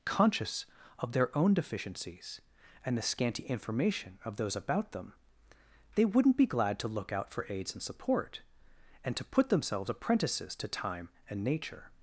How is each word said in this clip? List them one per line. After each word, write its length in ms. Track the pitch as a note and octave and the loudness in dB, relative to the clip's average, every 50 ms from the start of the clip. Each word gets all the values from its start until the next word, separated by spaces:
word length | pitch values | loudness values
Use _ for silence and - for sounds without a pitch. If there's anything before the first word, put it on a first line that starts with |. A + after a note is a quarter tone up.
| _ | _
Conscious 600 | - - - G3+ A3+ - - - - - - - _ _ - - - - - | -4 2 4 4 4 4 0 -4 -6 -6 -8 -10 _ _ -20 -20 -20 -8 -6
of 120 | - A#2+ | -6 0
their 240 | B2 C3 B2+ - - | 2 2 2 4 4
own 160 | C#3+ D#3+ G3+ G3+ | 4 6 6 6
deficiencies 880 | F#3 C#3 - A#2 G2 - G2+ F2+ - - F#2 E2+ - - - - - - _ _ _ - - - - - | 4 2 -2 -6 -6 -6 -6 -8 -8 -10 -10 -12 -12 -14 -16 -16 -16 -18 _ _ _ -20 -20 -20 -8 -4
and 120 | B2+ B2 | -2 -2
the 40 | A#2 | 0
scanty 420 | - - - - B2+ A#2+ A2+ - - | -2 -4 -2 0 0 0 0 -4 -4
information 760 | - B2+ A2 - - A2 A#2 D#3+ G#3+ G3 - - F#2+ F#2 - - | -4 -4 -4 -2 -2 0 2 2 2 0 -2 -8 -10 -16 -10 -8
of 120 | A2+ G#2 | -8 -4
those 180 | G#2 A2 G2+ - | -2 -2 -2 -2
about 360 | G2+ - - C#3+ G3 A2+ - | -4 -2 0 0 0 0 -2
them, 220 | - F#2 F#2 G2 - _ _ _ _ _ - - - _ - _ - - - - - | -8 -8 -8 -10 -16 _ _ _ _ _ -20 -20 -20 _ -20 _ -20 -20 -20 -2 2
they 100 | - A3+ | 4 4
wouldn't 320 | G#3 F#3+ B3+ C4 C#4 B3+ | 6 6 6 6 6 6
be 80 | - C4+ | 6 4
glad 340 | - - A#2+ G#2+ G2+ G#2 - | 4 4 2 2 2 0 -2
to 80 | - | -2
look 240 | A2+ A2 G#2 F#2+ - | -2 -2 -4 -4 -2
out 180 | G2+ G2 - - | -4 -4 -4 -4
for 160 | - - - - | -6 -8 -6 -4
aids 240 | G2+ F#2+ F#2+ - - | -6 -6 -6 -6 -8
and 80 | G2 | -8
support, 600 | - - F#2+ - - - C4 - - - - - - - - - - - - - - - - - - | -10 -10 -10 -4 0 2 2 2 0 -4 -12 -18 -18 -20 -20 -20 -20 -20 -20 -20 -20 -20 -20 -6 -4
and 140 | B2+ B2 | -4 -4
to 60 | - - | -4 -6
put 260 | - - C4 C4 - | 2 2 2 4 4
themselves 420 | G3+ D#3 - - - F#2+ G2 - | 2 0 0 -2 -4 -4 -2 -4
apprentices 680 | A2+ - - - A#3 A3 - - - - F2+ - - | -6 -6 0 0 2 2 2 -2 -2 -6 -8 -10 -10
to 140 | - - G#2 | -10 -8 -8
time 400 | - - - G2+ F2+ F2 E2+ - _ - - - | -8 -6 -6 -6 -6 -6 -10 -14 _ -20 -12 -8
and 140 | G#2+ G2+ | -6 -4
nature. 480 | G2+ B2 D#3 D#3+ - - - F2 - - - - | -2 -2 -2 -2 -4 -10 -12 -14 -18 -20 -20 -20